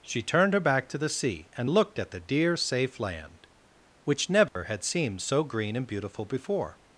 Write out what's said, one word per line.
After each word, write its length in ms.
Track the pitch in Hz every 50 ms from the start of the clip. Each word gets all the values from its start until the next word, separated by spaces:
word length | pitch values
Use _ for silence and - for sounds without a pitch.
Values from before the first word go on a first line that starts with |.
She 220 | - - - 123 107
turned 300 | - - 165 190 202 190
her 60 | 202
back 300 | 170 147 135 135 127 -
to 80 | -
the 120 | 143 151 147
sea 400 | - - - 131 92 78 78 - -
and 140 | - 120
looked 320 | 131 165 214 202 - - -
at 140 | 98 -
the 80 | - 90
dear, 340 | 85 - 135 147 165 170 170
safe 440 | 156 - - 135 127 131 127 - -
land, 480 | 113 98 85 80 78 76 - - - _ _ _ _ _ _ _ _ _ _ _ _
which 240 | 143 147 - - -
never 360 | 180 208 202 151 _ 90 85
had 180 | - 107 95
seemed 380 | - - - 175 160 117 98 90
so 220 | - - 127 143
green 320 | 156 139 - 110 107 104 107
and 120 | 127 131
beautiful 380 | 117 104 101 98 98 - - 107
before. 540 | - 131 131 - - 202 185 107 76 - - _ _ _